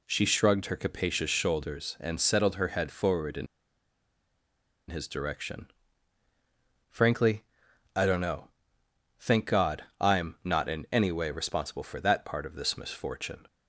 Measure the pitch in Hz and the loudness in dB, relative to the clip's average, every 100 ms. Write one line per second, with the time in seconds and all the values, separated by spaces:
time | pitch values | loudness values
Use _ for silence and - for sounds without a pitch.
0 | _ - 107 - 107 101 - 90 95 - | _ 0 2 6 6 4 0 -4 -4 -2
1 | 90 - 78 - 92 78 76 71 - - | -2 0 -2 0 2 0 -2 -8 -10 -8
2 | 80 82 - 104 101 92 90 - 80 - | -6 0 2 4 2 2 -2 0 -4 0
3 | 98 90 76 71 - _ _ _ _ _ | 0 2 -2 -6 -10 _ _ _ _ _
4 | _ _ _ _ _ _ _ _ - 82 | _ _ _ _ _ _ _ _ -10 -10
5 | - - 73 69 - - - _ _ _ | -6 -4 -4 -6 -8 -10 -14 _ _ _
6 | _ _ _ _ _ _ _ _ _ - | _ _ _ _ _ _ _ _ _ 2
7 | 117 120 113 110 _ _ _ _ _ - | 2 4 2 2 _ _ _ _ _ 0
8 | 95 90 90 73 - _ _ _ _ _ | 2 2 0 -4 -10 _ _ _ _ _
9 | _ _ - 113 104 104 85 76 - _ | _ _ 0 2 4 2 2 -2 -12 _
10 | 101 95 82 - 90 80 71 80 76 117 | 2 2 0 -6 0 0 0 -4 0 2
11 | 98 82 80 71 - 82 76 - - - | 2 0 -4 -4 -4 -2 -4 -8 -8 -2
12 | 95 101 - 78 73 76 71 - - - | 2 0 0 -6 -6 -6 -6 -6 -10 -8
13 | 71 64 - - - _ | -8 -8 -10 -12 -18 _